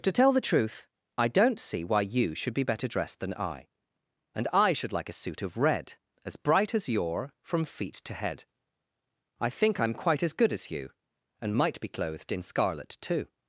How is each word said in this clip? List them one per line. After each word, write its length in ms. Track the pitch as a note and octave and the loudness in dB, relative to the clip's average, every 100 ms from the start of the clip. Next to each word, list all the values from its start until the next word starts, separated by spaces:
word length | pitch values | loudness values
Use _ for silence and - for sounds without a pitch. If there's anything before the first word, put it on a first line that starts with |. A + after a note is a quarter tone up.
"To 100 | G3 | 2
tell 200 | F3+ C4 | 6 6
the 100 | C4 | 6
truth, 460 | - D#3 A2 - - _ _ - | 4 2 2 -4 -20 _ _ 0
I 100 | A#2+ | 4
don't 320 | F3 A#3+ A3 | 6 4 2
see 240 | - F#2+ | -4 -4
why 180 | F2 G#2+ | 2 2
You 320 | G2+ B2 F#2+ | 2 2 0
should 200 | D#2 - | 0 -2
be 100 | A#2 | -2
better 240 | B2+ A2 B2+ | -2 -2 -2
dressed 320 | G2 D#2+ - | -2 -2 -4
than 140 | F#2+ | -6
I. 320 | G2 F#2 C#2+ - _ _ _ _ _ _ | -4 -4 -6 -14 _ _ _ _ _ _
And 140 | A2 A#2+ | -6 0
I 200 | F#3+ G#3 | 2 2
should 200 | D3+ G#2+ | 2 -2
like 160 | F#2 E2 | -4 -4
a 40 | |
suit 280 | - - D#2 | -6 -8 -6
of 160 | F#2+ A2 | -6 0
red 380 | D3 G#2+ C#2+ - _ _ | 0 0 -4 -18 _ _
As 120 | - | -10
bright 400 | - D3 E3+ G#3+ | -4 2 2 2
as 120 | A2 - | -2 0
your, 460 | G#2+ E2+ E2+ C#3 _ | 0 0 -2 -6 _
from 240 | - E3 | -4 -2
feet 300 | D#3+ - F2+ - | -2 -6 -8 -8
to 80 | - | -10
head. 320 | G2 G2+ D2+ - _ _ _ _ _ _ _ _ _ | -4 -4 -6 -14 _ _ _ _ _ _ _ _ _
I 100 | A#2 | -4
think 300 | - A3 G3+ | 2 0 2
I'm 140 | A2+ | -2
quite 280 | A#2 F3 D3+ | 0 0 0
as 120 | E3+ | 0
good 200 | - A#3 | 2 2
as 160 | A2 - | 2 -4
you, 220 | D2+ C2+ _ _ _ _ _ | -6 -8 _ _ _ _ _
And 160 | G#2+ G#2+ | -2 2
might 240 | E3 - | 2 0
be 80 | G#2+ | -8
clothed 440 | - E2 D#2+ - | -4 -4 -4 -4
in 100 | F#2 | -6
scarlet 560 | - - G2+ D#2 - - | -2 0 0 0 -10 -12
too." 280 | - E3+ - _ | -4 -4 -4 _